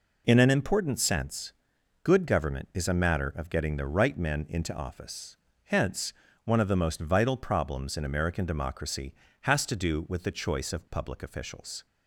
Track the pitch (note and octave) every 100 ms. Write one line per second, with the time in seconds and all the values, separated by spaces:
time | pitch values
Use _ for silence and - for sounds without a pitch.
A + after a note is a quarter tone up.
0 | _ _ - A#2+ B2+ C3+ - G#3 E3 A#2
1 | - E2 C2+ - - _ _ _ _ _
2 | - F#3+ D#3+ G2 D2+ C2+ - F#2+ F2+ F2+
3 | F2 D2+ C#2 - E2 E2 D#2 C#2+ C#2 E2
4 | C3 F2+ E2 D2 D2 E2+ E2 G2 C2 -
5 | - - - - _ _ _ G3+ A2 -
6 | - - _ _ - A2+ G2 F#2+ E2 -
7 | D#2+ F#2 A#2+ B2+ - F#2+ C#2+ C2+ C2+ -
8 | C#2+ D2 E2 - F2 D#2 C2 - D2 -
9 | C2+ - _ _ - D3 - G#2 F2+ D#2
10 | - F2+ G2+ - - C#2 - D#2 _ -
11 | C2 B1+ - - - - - - _ _